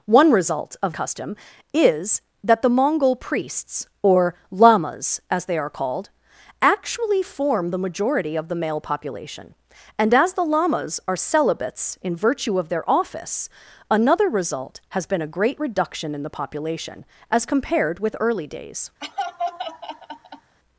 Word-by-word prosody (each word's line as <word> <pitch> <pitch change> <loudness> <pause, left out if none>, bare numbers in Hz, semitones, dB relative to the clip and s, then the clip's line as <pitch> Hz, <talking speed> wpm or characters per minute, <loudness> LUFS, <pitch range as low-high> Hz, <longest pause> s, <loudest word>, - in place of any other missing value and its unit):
One 265 +9 +8
result 195 - +1
of - - -2
custom - - -5 0.4
is, 195 - +4 0.2
that 225 0 +5
the 255 - +4
Mongol 265 +1 +3
priests, - - -2
or 180 -3 +4 0.2
lamas 210 -5 +5
as 180 - 0
they 175 -3 -2
are 150 -1 -3
called, 140 +8 -6 0.5
actually 410 0 +2
form 275 - -2
the 185 - -3
majority 190 - -2
of 160 0 -5
the 175 - -3
male 155 -2 -3
population, 145 0 -8 0.4
and 215 +2 +3
as 315 +9 +6
the 365 - 0
lamas 310 - 0
are 185 - 0
celibates 305 - +2
in 175 -2 -5
virtue 220 -1 0
of 180 - -4
their 165 -1 -3
office, 365 +1 0 0.4
another 280 - +4
result 175 - -3
has 190 -3 -3
been 195 -4 -2
a 155 - -5
great 205 - -1
reduction 185 - -3
in 145 - -7
the 155 - -8
population, 160 +2 -8 0.3
as 230 +1 +4
compared 275 - -1
with 220 +1 -3
early 220 -8 -1
days. - - -7
205 Hz, 140 wpm, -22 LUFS, 170-275 Hz, 0.5 s, One